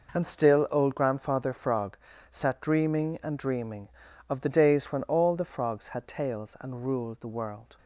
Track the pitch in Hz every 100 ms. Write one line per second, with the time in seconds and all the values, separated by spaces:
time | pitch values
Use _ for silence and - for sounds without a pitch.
0 | - 175 170 - 151 143 147 147 139 -
1 | 135 139 - 135 131 127 131 113 101 -
2 | - - - - 143 - 151 156 156 156
3 | 156 165 156 143 135 127 113 104 101 -
4 | - - - 131 135 160 147 147 - 139
5 | - 165 175 170 175 - 120 107 - 123
6 | - - 139 107 107 - 139 123 127 127
7 | 117 113 117 113 110 104 117 -